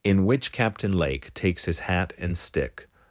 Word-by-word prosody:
IN 95 -1 +4
WHICH 130 +5 +3
CAPTAIN 110 -4 0
LAKE 70 -7 -1
TAKES 90 -2 0
HIS 85 -2 0
HAT 90 -1 -1
AND 90 0 -4
STICK. 85 - -1
95 Hz, 175 wpm, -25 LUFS, 85-100 Hz, -, IN